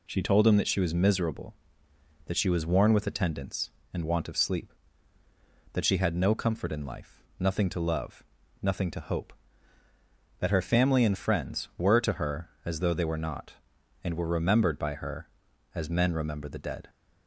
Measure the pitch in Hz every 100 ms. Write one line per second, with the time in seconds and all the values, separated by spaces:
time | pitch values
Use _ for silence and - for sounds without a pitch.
0 | - 98 90 101 110 104 - - 87 87
1 | 98 92 82 73 - - _ _ _ _
2 | _ _ - 87 92 87 80 90 107 107
3 | - - 87 73 67 - - _ _ 90
4 | 80 85 80 - - 92 - _ _ _
5 | _ _ _ _ _ _ - - - 92
6 | 92 82 95 110 113 110 82 76 69 53
7 | - - _ - 95 95 95 90 85 78
8 | 57 - _ _ _ _ 95 92 90 78
9 | - 85 - - _ _ _ _ _ _
10 | _ _ _ _ 87 95 - 120 131 131
11 | 113 98 - 95 62 - - - 90 117
12 | 117 87 76 73 82 _ 85 80 87 82
13 | 80 80 80 71 - - _ _ _ _
14 | 87 82 82 85 85 110 92 73 76 71
15 | 73 73 - _ _ _ _ 87 76 85
16 | 90 80 78 76 73 71 73 67 - _
17 | _ _